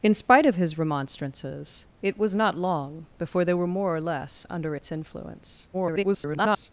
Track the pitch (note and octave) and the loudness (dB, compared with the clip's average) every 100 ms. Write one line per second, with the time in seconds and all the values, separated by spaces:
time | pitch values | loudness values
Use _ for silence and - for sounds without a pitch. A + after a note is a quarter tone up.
0 | G#3+ G#3+ - C4 D4+ F3+ F3 D#3 D#3+ C#3+ | 4 4 6 8 8 4 0 0 0 0
1 | C3+ - C#3 - C3+ C#3+ D3 - - _ | -4 -6 -8 -8 -10 -10 -12 -14 -16 _
2 | G3 G3+ G#3+ G3 G#3+ E3 F3+ E3 C#3 D#3 | -4 0 0 2 0 0 -2 -2 -4 -12
3 | D#3 - E3+ F3+ F3 F3 F3 F#3 G3 D#3+ | -18 -8 -2 2 2 2 0 0 0 -2
4 | E3 D3 C#3+ - - F3 D#3+ D3 - D#3+ | -2 -4 -6 -10 -8 -6 -4 -6 -6 -8
5 | D#3+ - - - - - - F#3 F3+ E3 | -8 -12 -12 -14 -16 -18 -8 -2 0 2
6 | G3 G3 D3 D3+ G#3+ G3+ - | 2 0 -2 0 2 0 -2